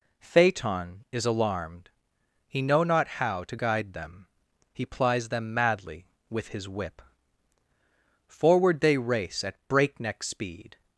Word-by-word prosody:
Phaeton 105 - +3
is 120 -2 -3
alarmed. 95 -7 -2 0.6
He 135 - -3
know 145 +4 +4
not 165 -2 +3
how 90 -1 -3
to - - -10
guide 110 -4 -2
them. 90 +3 -13 0.5
He 125 - -6
plies 125 -3 0
them 115 -2 -5
madly 100 -8 -1 0.2
with 110 -2 -6
his 100 -3 -9
whip. 100 -6 -9 1.3
Forward 175 -1 +4
they 155 -2 +5
race 120 -7 -2
at - - -7
breakneck 135 -6 +1
speed. 90 -7 -8
115 Hz, 125 wpm, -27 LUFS, 95-135 Hz, 1.3 s, they